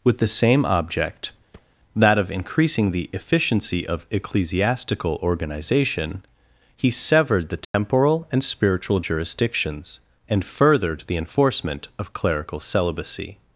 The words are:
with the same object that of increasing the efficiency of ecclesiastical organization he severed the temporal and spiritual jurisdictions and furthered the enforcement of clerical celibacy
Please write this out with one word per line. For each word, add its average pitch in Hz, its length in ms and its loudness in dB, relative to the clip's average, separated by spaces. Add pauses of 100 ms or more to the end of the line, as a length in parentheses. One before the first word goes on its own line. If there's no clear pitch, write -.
with 120 140 4
the 113 100 2
same 120 380 4
object 82 640 -2 (640)
that 107 240 6
of 95 140 -2
increasing 101 600 0
the 87 200 -4
efficiency 101 720 0
of 85 240 -4
ecclesiastical 95 1120 -2
organization 82 1000 -2 (540)
he 127 120 2
severed 120 600 2
the 87 80 -4
temporal 135 760 0
and 131 100 2
spiritual 95 600 0
jurisdictions 80 1000 -4 (300)
and 101 160 2
furthered 117 640 0
the 87 100 -4
enforcement 82 800 -2
of - 160 -8
clerical 78 460 -2
celibacy 82 800 -4 (160)